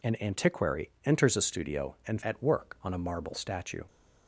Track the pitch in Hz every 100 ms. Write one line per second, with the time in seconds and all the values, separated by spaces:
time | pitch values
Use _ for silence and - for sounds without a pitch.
0 | 113 113 104 95 175 - 82 71 - _
1 | - 151 131 107 - 92 76 71 67 -
2 | - 110 110 110 131 135 - - 98 90
3 | 87 85 78 - - 95 - - - _
4 | _ _